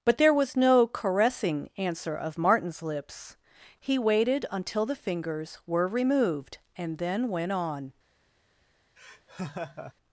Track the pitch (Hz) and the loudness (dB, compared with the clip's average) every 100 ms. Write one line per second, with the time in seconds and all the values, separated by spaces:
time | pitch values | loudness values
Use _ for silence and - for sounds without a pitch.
0 | - 240 311 285 269 254 254 254 233 - | 2 6 6 6 2 2 6 6 4 0
1 | 196 185 233 - 185 147 - - 190 165 | -2 2 2 2 -2 -2 -6 -6 -4 -4
2 | - - 160 160 170 220 180 156 160 147 | -6 -6 -6 0 2 2 0 -8 -6 -6
3 | - - - - _ _ - _ - 269 | -8 -18 -18 -20 _ _ -20 _ -2 0
4 | 220 214 226 269 - 190 - 214 220 277 | 4 2 2 0 -2 -6 -4 -2 -2 -4
5 | - 175 165 156 160 - - 170 185 233 | -4 -4 -4 -6 -8 -14 -2 0 0 0
6 | 254 285 214 147 135 - _ - 170 160 | 2 4 2 0 -8 -20 _ -8 -8 -4
7 | 175 196 247 175 175 196 165 143 135 _ | -4 -2 -2 -2 -2 -2 -4 -6 -10 _
8 | _ _ _ _ _ _ _ _ _ _ | _ _ _ _ _ _ _ _ _ _
9 | - - _ - 170 185 156 - 131 _ | -20 -20 _ -12 -10 -8 -10 -12 -16 _
10 | _ | _